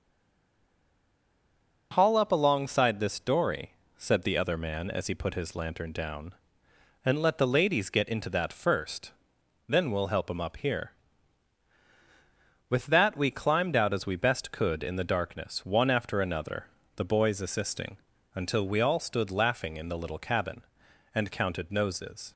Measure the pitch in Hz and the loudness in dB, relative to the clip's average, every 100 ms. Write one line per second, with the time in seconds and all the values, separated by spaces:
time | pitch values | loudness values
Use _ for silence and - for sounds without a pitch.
0 | _ _ _ _ _ _ _ _ _ _ | _ _ _ _ _ _ _ _ _ _
1 | _ _ _ _ _ _ _ _ _ - | _ _ _ _ _ _ _ _ _ 4
2 | 202 220 208 165 147 143 139 - 127 101 | 6 6 4 4 6 4 2 2 2 2
3 | 104 - - 147 139 71 69 _ _ _ | -2 -2 0 0 0 -4 -8 _ _ _
4 | - 104 101 80 92 82 80 78 87 - | 0 2 4 0 0 -2 -2 -4 -4 -4
5 | - 87 92 90 82 87 82 82 82 82 | -4 -4 -2 -4 -6 -6 -6 -6 -6 -4
6 | 78 76 80 - _ _ _ _ _ _ | -6 -8 -12 -16 _ _ _ _ _ _
7 | 131 147 160 - 131 139 196 131 95 107 | 0 2 0 2 4 4 4 0 0 0
8 | 104 110 98 92 85 - 175 113 76 - | 0 -2 -2 -2 -2 -2 0 0 -2 -12
9 | - _ _ _ _ _ - 151 160 101 | -14 _ _ _ _ _ -2 0 0 -2
10 | 98 101 - 87 85 - 139 92 78 _ | 0 0 -2 -6 -6 -4 -4 -4 -6 _
11 | _ _ _ _ _ _ _ _ _ _ | _ _ _ _ _ _ _ _ _ _
12 | _ _ _ _ _ _ _ 127 - 160 | _ _ _ _ _ _ _ -2 4 6
13 | 208 147 139 - 147 160 185 131 104 101 | 6 2 -2 0 0 0 2 2 2 0
14 | - 90 127 127 - - 98 78 80 92 | -2 0 2 0 -6 -2 0 0 -4 -4
15 | 87 92 85 82 - - 95 107 131 123 | 0 -2 -2 -8 -10 -10 0 2 4 2
16 | - 101 92 82 76 - - _ _ - | 0 -2 0 -2 -4 -8 -10 _ _ -6
17 | 95 107 110 98 95 - 98 - 82 - | 0 4 2 0 -4 -4 -4 -6 -10 -12
18 | _ _ _ 92 90 113 98 104 123 165 | _ _ _ -6 -2 0 0 2 2 0
19 | - 123 104 95 117 120 80 78 82 85 | -2 -2 -2 2 0 0 -8 -6 -6 -6
20 | 82 80 - 117 90 - _ _ _ _ | -6 -8 -2 -2 -2 -10 _ _ _ _
21 | _ 110 104 - 95 90 82 104 104 90 | _ -4 -4 0 0 0 -2 0 0 -2
22 | 82 - - | -10 -12 -16